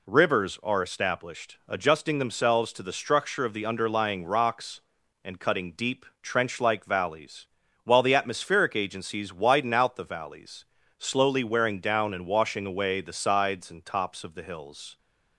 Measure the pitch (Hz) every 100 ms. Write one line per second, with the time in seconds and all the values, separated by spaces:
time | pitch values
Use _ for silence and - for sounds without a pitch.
0 | - 120 170 127 95 - 107 98 90 -
1 | 98 85 87 80 - - - 95 113 156
2 | - 147 123 - 120 117 113 - 92 -
3 | - 147 - - 120 107 107 113 113 110
4 | 107 95 85 107 117 - - - _ _
5 | _ _ 98 90 - 98 90 82 120 127
6 | - _ - 127 123 - 117 107 - 98
7 | 90 80 69 - - _ _ _ - 123
8 | 127 135 127 113 - 196 165 110 98 95
9 | - 104 101 90 110 143 127 117 127 -
10 | - 87 78 78 - - _ _ _ _
11 | - 131 135 135 117 117 113 98 101 107
12 | 107 92 87 107 110 107 98 92 98 95
13 | 80 - 110 101 98 95 - 82 - 101
14 | 92 - 87 82 85 82 71 73 - -
15 | _ _ _